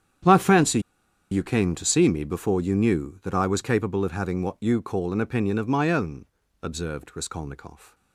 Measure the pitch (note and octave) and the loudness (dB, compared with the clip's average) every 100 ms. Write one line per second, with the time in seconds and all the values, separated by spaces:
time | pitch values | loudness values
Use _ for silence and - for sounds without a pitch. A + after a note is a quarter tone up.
0 | _ _ F3+ F#3+ - F#3+ D3 A#2 - _ | _ _ 6 6 6 4 4 0 -4 _
1 | _ _ _ G2 - A#2 F#2 E2 - D3+ | _ _ _ -4 0 0 0 0 0 2
2 | E3+ D#2 D2 F2 A2 F#2 F2+ G2 A2+ E2+ | 4 2 -4 -4 0 0 2 2 2 0
3 | C#2+ E2+ F#2+ F#2 F#2+ G2 - A2+ G2+ G2 | -2 -10 -4 0 0 0 0 -2 0 -2
4 | G2 F#2+ F#2 F2+ F#2 - A2 A#2+ - G2 | -4 -4 -4 -2 -4 -2 0 0 -2 -4
5 | F2 G2+ A2 A#2+ G2+ G#2+ A2 C#3 D3+ E3 | -2 -2 -2 -2 -2 -2 -2 -2 0 -2
6 | F2 C#2 - _ _ _ F2 D#2 E2 D2 | -4 -10 -18 _ _ _ -10 -8 -8 -8
7 | - F#2 - E2+ D2+ C#2 - - - _ | -12 -14 -10 -10 -10 -12 -18 -20 -20 _
8 | _ | _